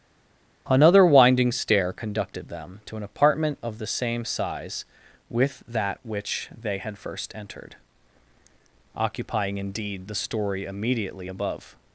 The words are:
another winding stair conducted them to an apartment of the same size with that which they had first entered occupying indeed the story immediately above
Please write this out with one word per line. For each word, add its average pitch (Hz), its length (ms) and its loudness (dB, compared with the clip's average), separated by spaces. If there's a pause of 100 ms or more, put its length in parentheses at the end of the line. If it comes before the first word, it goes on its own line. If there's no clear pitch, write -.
(680)
another 165 360 8
winding 127 480 6
stair 95 400 2
conducted 104 560 -6
them 87 380 -12
to 110 100 -10
an 107 60 -6
apartment 147 600 2
of 110 160 -6
the 110 80 -6
same 117 380 -4
size 85 600 -6 (440)
with 123 400 0
that 107 340 -2
which - 460 -6 (120)
they 101 180 -4
had 104 200 -8
first - 380 -10
entered - 400 -12 (1200)
occupying 107 600 -2
indeed 98 500 -6
the 107 60 -8
story 101 500 -4
immediately 98 680 -4
above 95 440 -6 (220)